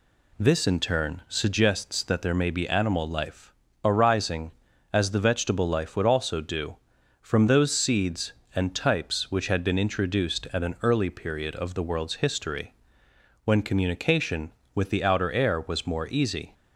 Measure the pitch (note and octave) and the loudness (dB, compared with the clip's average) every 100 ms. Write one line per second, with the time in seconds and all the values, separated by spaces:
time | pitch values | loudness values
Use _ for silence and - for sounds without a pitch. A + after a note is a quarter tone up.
0 | _ _ _ - G#2+ E3+ - F2 - E2+ | _ _ _ 2 2 4 2 0 0 -2
1 | D2+ E2 - - G#2+ G2 G#2+ F#2+ - - | -2 -6 -8 -2 -2 4 2 2 -6 -8
2 | - F2 F2+ F2 F2 E2+ E2+ F#2 A2 F2+ | -2 -2 0 0 0 -2 0 0 2 0
3 | D#2+ D#2+ D#2 - - _ _ _ G#2+ G#2 | -2 -4 -6 -10 -20 _ _ _ 0 4
4 | A#2 A2+ G2 E2 E2 _ _ _ _ G#2+ | 4 2 -2 -6 -8 _ _ _ _ 0
5 | G2 G#2 A2 A#2+ - G2 F2 D#2+ D#2+ - | 2 2 2 2 -2 0 2 0 -2 0
6 | G#2+ B2+ - E2 D#2 D#2+ D2+ - _ _ | 2 2 0 -6 -4 -6 -6 -12 _ _
7 | _ _ - A2+ A2 C#3 D3 - - A2+ | _ _ 0 4 6 6 4 0 0 0
8 | F#2 E2 - - _ - F#2 - C#3+ F#2+ | 0 -4 -10 -12 _ -2 -2 0 0 0
9 | - - - F#2+ - F#2 F2+ F#2 G#2 - | -2 -6 -2 -2 0 0 0 0 0 -2
10 | F#2+ G2+ F2 - - F#2 E2+ - A#2 A#2+ | 0 0 0 -4 -4 -4 -4 -2 0 2
11 | F#2 - E2 D#2 D#2 - F2+ F#2 E2+ E2 | 0 -4 -8 -6 -6 -6 -6 -4 -4 -4
12 | D#2+ - D3 - E2 C#2+ D#2+ _ _ _ | -4 -4 -4 -4 -6 -8 -10 _ _ _
13 | _ _ _ _ - G#2+ - F#2+ F#2 F2 | _ _ _ _ 2 2 2 0 0 0
14 | - E3 - D#2+ D#2 _ _ - - G2 | 0 0 -2 -6 -8 _ _ -4 -2 0
15 | G2 F#2 F2 F#2+ C3 E2 D#2 E2+ - D#2+ | 2 2 0 0 0 -2 -4 -6 -4 -4
16 | D#2+ C#3 B2+ E2+ - _ _ | -4 -2 -2 -4 -10 _ _